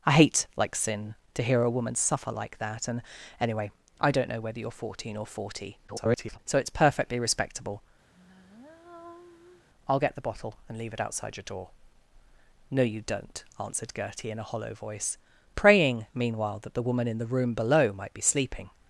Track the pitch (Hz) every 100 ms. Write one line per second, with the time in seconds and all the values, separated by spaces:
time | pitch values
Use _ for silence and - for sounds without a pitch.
0 | - 143 147 - - - 101 - - 104
1 | 104 - _ - 120 123 120 123 117 120
2 | - 143 - 110 110 - 107 110 - 120
3 | - - - - 117 110 104 _ _ _
4 | 143 139 123 113 110 117 113 - 113 107
5 | 120 104 107 - 104 - 101 - - -
6 | 110 120 - - - 139 - - 147 -
7 | - 120 117 - 113 - - 101 _ _
8 | _ _ - 185 185 214 285 330 339 339
9 | 339 339 349 339 349 - _ _ - 135
10 | 143 - 127 104 110 - - 113 113 110
11 | 104 - 107 104 - 95 92 - - _
12 | _ - - - - _ - 135 123 107
13 | 101 101 - - - - 104 - 113 -
14 | 104 - 113 107 113 113 110 107 110 107
15 | - - _ _ _ - 208 208 147 117
16 | 107 123 120 110 107 104 - - 120 123
17 | 120 113 117 127 123 113 113 156 120 98
18 | 98 - - 143 131 - 95 _